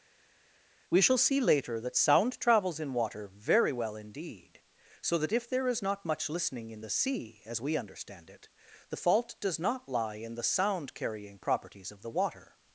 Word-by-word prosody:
We 180 - +5
shall 255 +6 +7
see 275 +3 +5
later 130 - +2
that 125 +1 -4
sound 210 +12 +5
travels 195 -9 +3
in 145 -4 -4
water 110 -3 -3
very 105 - +2
well 115 -3 -4
indeed, 105 - -12 0.4
so 170 - +1
that 155 +5 -2
if 235 0 0
there 255 0 0
is 245 -4 0
not 200 0 -2
much 155 -1 -1
listening 130 -9 -3
in 110 -1 -12
the 110 - -7
sea, 115 - -1
as 115 +1 -5
we 155 +3 0
understand 95 -3 -10
it, - - -20 0.4
the - - -6
fault 225 +7 +2
does 190 -5 -1
not 240 - -2
lie 115 -4 -2
in 115 +2 -9
the 120 - -7
sound 185 - +1
carrying 105 -2 -7
properties 100 0 -3
of 100 -1 -19
the 115 - -8
water. - - -3
140 Hz, 190 wpm, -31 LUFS, -, 0.4 s, shall